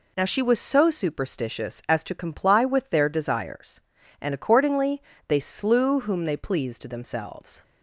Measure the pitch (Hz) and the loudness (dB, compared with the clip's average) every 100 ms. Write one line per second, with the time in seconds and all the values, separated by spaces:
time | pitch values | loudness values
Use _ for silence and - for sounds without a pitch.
0 | _ - 185 - 240 233 - 277 330 311 | _ -4 -2 0 2 2 4 4 4 2
1 | 175 - 131 - 113 - 107 - - 160 | -2 -2 -6 -4 -6 -4 -4 -4 0 0
2 | - 180 170 151 190 208 254 262 - 156 | 0 -6 -8 0 4 4 4 0 2 2
3 | 147 151 147 117 82 - - - _ _ | 2 0 -2 -2 -4 -12 -10 -12 _ _
4 | _ _ 143 139 - 233 285 277 277 285 | _ _ -8 -6 4 4 4 0 0 -4
5 | _ _ - 147 - - 208 240 262 277 | _ _ -2 0 0 -2 2 2 2 0
6 | 214 180 165 147 - 180 127 113 131 120 | 0 -2 -2 -4 -2 -2 -2 -6 -10 -8
7 | 120 120 104 - - - _ _ | -6 -6 -8 -14 -12 -14 _ _